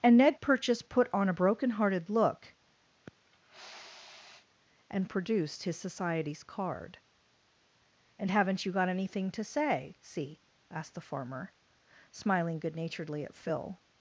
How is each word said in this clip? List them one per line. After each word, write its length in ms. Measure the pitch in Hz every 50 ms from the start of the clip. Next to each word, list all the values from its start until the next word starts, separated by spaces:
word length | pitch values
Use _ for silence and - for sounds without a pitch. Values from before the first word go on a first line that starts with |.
| -
And 140 | 247 233
Ned 240 | 233 262 302 294 -
Purchase 400 | - - 269 254 - - 233 -
put 280 | - _ - 247 240 - -
on 160 | 202 196 190
a 40 |
broken 400 | 175 165 180 190 226 - 285 254
hearted 380 | 220 208 214 202 190 180 165 180
look, 460 | 208 226 214 143 - - - - _ _ _ _ _ _ _ _ _ _ _ - _ _ _ _ _ _ _ _ - - - - - - - - - - - - - - - - - - _ _ _ _ _ _ _ _ _ _
and 200 | - 196 190 -
produced 560 | - 196 180 - 226 202 156 147 - - -
his 120 | 185 160
society's 640 | - - 185 - - 190 170 165 165 156 147 151 -
card." 560 | - - - - 190 175 - - - - 185 - _ _ _ _ _ _ _ _ _ _ _ _ _ _ _ _ _ _ _ _ _ _ _ -
And 120 | 196 185
haven't 340 | 190 214 190 185 190 190 -
you 80 | 196
got 160 | 180 196 180 185
anything 420 | 185 185 190 185 - 202 190 190
to 120 | - - 214
say?" 520 | - - 294 302 294 202 131 143 160 175 _
see 400 | _ - - 180 143 139 156 _ _ _ _ _ _ _
asked 240 | - 160 160 - _
the 60 | 175
farmer, 520 | - - 147 139 139 135 131 151 175 - _ _ _ _ _ _ _ _ - - - _
smiling 480 | - - - 208 190 180 170 170 165 156
good 180 | - 160 156
naturedly 480 | 160 165 165 - - 160 151 147 151 143
at 100 | - -
Phil. 440 | - - - 156 135 - - 185 - _ _ _ _